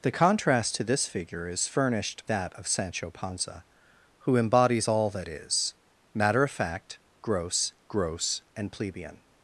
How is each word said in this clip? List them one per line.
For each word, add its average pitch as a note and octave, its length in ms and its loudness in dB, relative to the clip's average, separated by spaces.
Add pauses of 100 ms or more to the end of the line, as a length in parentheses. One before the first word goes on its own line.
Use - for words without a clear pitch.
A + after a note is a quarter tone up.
The C3+ 100 2
contrast E3 640 4
to - 80 -2
this A#2+ 220 0
figure F2 420 -6
is F2+ 200 -4
furnished B2 580 -2
that G2 280 -2
of - 140 -12
Sancho F2+ 420 -4
Panza, F#2 560 -8 (540)
who C3 180 2
embodies A#2+ 500 4
all A2 220 2
that F#2+ 180 -6
is - 460 -4 (400)
matter G#2+ 300 4
of C#3 80 0
fact, - 480 -6 (220)
gross F2+ 520 -2 (140)
gross, E2+ 560 -2 (140)
and G2+ 160 -4
plebeian. F#2 500 -8 (220)